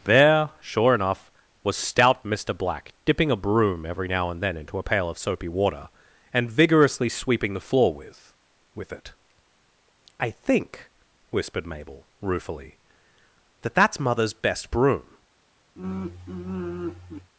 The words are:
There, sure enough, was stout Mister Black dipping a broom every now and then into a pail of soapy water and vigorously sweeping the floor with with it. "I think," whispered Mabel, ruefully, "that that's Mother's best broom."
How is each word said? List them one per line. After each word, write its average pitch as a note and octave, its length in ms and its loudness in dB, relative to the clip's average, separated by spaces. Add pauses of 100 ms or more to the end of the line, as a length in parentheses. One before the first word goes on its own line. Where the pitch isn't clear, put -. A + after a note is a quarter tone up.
There, D3 440 6 (100)
sure A#2+ 360 2
enough, F#2+ 360 -2 (320)
was G2 140 -2
stout - 480 2
Mister G#2 280 -4
Black F2 400 -6 (120)
dipping D#3 240 2
a B2 60 2
broom G2 500 0
every F2+ 220 -6
now F2+ 240 -2
and E2+ 100 -6
then F#2 160 -2
into D#2 220 -8
a F#2 40 -8
pail F#2+ 260 0
of E2 80 -8
soapy F#2 300 -6
water F2 420 -2 (440)
and A#2+ 160 0
vigorously C#3+ 600 4
sweeping A2+ 440 -2
the G2 80 -4
floor A#2 320 2
with - 400 -18 (400)
with - 180 -12
it. - 220 -14 (1040)
"I - 120 -6
think," - 580 -4 (400)
whispered F2 380 -4
Mabel, D2 400 -14 (120)
ruefully, F2 600 -6 (840)
"that - 140 -6
that's G3 240 2
Mother's A#2 340 0
best - 380 -4
broom." A#2+ 480 0 (2250)